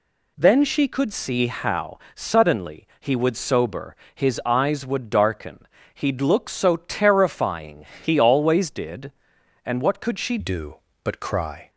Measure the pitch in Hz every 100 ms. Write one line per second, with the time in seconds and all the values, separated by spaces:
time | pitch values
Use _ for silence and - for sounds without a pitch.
0 | _ _ _ - 170 254 285 - 277 -
1 | 254 - - 123 120 - 120 87 80 -
2 | - - - 226 180 113 85 78 _ _
3 | - 127 127 113 - 123 123 90 82 -
4 | - - 135 113 120 123 139 147 131 135
5 | 117 107 107 110 90 - _ _ - -
6 | 139 131 135 131 - - 185 165 - -
7 | 208 196 190 - 107 82 78 73 78 -
8 | - 156 117 139 156 165 175 - 78 87
9 | 139 _ _ _ _ _ - 123 151 190
10 | - 202 - 240 95 90 76 - _ _
11 | - - - 95 80 76 -